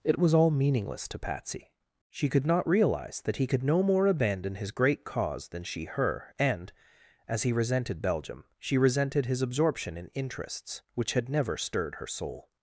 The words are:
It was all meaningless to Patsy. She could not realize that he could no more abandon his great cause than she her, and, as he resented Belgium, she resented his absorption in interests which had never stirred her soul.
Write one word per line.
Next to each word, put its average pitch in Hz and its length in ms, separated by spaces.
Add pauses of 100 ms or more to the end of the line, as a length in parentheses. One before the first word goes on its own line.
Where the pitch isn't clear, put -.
It 156 140
was 170 160
all 160 180
meaningless 135 580
to - 100
Patsy. - 520 (380)
She - 180
could 135 180
not 170 240
realize 135 540
that - 160
he 131 100
could 127 160
no 160 200
more 190 240
abandon 101 480
his 98 160
great 131 340
cause 80 440
than 87 140
she 82 220
her, 92 540
and, 104 340 (540)
as 113 160
he 123 100
resented 117 480
Belgium, 78 440 (140)
she - 180
resented 135 480
his 127 160
absorption 127 560
in 87 180
interests - 680 (140)
which 120 180
had 123 160
never 127 280
stirred 82 380
her - 120
soul. 69 420 (140)